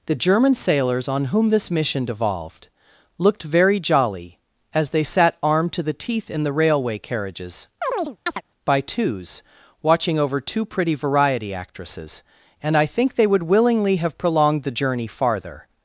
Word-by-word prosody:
The 155 - 0
German 225 - +4
sailors 125 - 0
on 135 +1 -1
whom 220 - +2
this 215 -2 +1
mission 155 -6 -1
devolved 105 -8 -5 0.5
looked 200 +2 +2
very 180 +6 +4
jolly 95 - 0 0.3
as 155 -2 0
they 155 +1 +1
sat 170 +2 +3
armed 160 +3 +1
to 175 - -2
the 155 0 -3
teeth 225 - -5
in 155 - -3
the 145 -1 -2
railway 145 -7 +1
carriages, 95 -6 -8 1.0
by 140 -1 +3
twos, 115 - -4 0.4
watching 165 0 +2
over 140 -1 0
two 220 - -3
pretty 170 -6 -1
variety 140 -7 +1
actresses, 90 -3 -12 0.4
and 155 +1 0
I 150 0 +5
think 245 - -1
they 225 -3 +4
would 195 -3 +2
willingly 205 +1 +3
have 170 -3 -3
prolonged 150 -4 +2
the 140 - -4
journey 125 -2 -2
farther. 105 - -3
150 Hz, 155 wpm, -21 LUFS, 125-175 Hz, 1.0 s, I